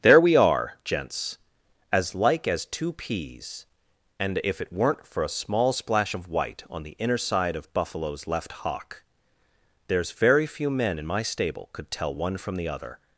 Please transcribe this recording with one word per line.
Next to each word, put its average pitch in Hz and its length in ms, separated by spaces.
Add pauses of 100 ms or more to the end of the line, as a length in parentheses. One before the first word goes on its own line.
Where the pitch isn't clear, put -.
"There 131 160
we 170 160
are, 78 480
gents, - 540 (540)
as 95 240
like 123 320
as 85 180
two - 260
peas, - 760 (520)
and 98 240
if 95 160
it - 140
weren't 110 320
for - 180
a 76 60
small 120 440
splash 104 420
of 90 140
white 80 420
on 80 140
the 78 140
inner 120 200
side 90 360
of 78 200
'Buffalo's' 80 520
left 80 260
hock, - 500 (840)
there's 90 240
very 139 340
few 147 240
men 117 280
in 76 80
my 95 160
stable 80 520
could - 160
tell 73 240
one 92 240
from 95 180
the 85 140
other." 65 320 (160)